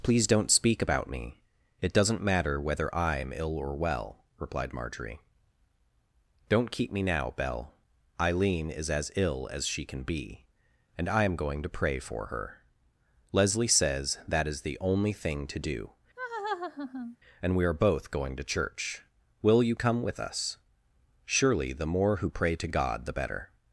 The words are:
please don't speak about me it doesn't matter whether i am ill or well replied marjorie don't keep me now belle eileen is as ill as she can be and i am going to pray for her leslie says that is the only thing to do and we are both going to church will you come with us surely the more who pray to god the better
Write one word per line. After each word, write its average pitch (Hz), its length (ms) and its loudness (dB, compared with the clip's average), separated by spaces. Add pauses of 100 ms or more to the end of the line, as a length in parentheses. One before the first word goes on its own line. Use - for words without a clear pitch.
please 117 220 4
don't 107 240 4
speak - 320 4
about - 260 0
me 60 360 -8 (360)
it 90 140 0
doesn't 104 300 4
matter 85 360 2
whether 73 340 0
i 82 260 0
am 65 120 -6
ill 80 240 -2
or 71 200 -2
well 67 500 -2 (140)
replied 64 340 -4
marjorie 58 460 -8 (1300)
don't 113 220 2
keep - 200 -4
me 98 120 0
now 78 340 0
belle 62 380 -4 (440)
eileen 87 520 2
is 76 180 -6
as 73 260 -2
ill 69 360 0
as 71 160 -4
she - 180 -4
can 65 160 -8
be 67 460 -6 (500)
and 87 100 -2
i 107 160 4
am 92 120 2
going 73 260 -2
to 78 80 -6
pray 71 300 0
for 55 280 -6
her - 380 -8 (680)
leslie 101 360 4
says 69 500 2 (100)
that 78 200 2
is 73 140 -4
the 71 200 -4
only 101 320 2
thing 71 320 -4
to - 140 -8
do 62 320 -4 (1500)
and 90 140 2
we 90 80 4
are 85 80 2
both 80 380 2
going 67 260 -4
to 71 80 -8
church - 580 -6 (400)
will 110 180 6
you 117 140 2
come 120 280 0
with - 160 -6
us - 400 -6 (680)
surely 80 480 2
the 76 140 -2
more 95 300 2
who 87 120 -2
pray 85 260 2
to 82 140 -6
god 62 360 0
the - 140 -4
better 55 340 -6 (220)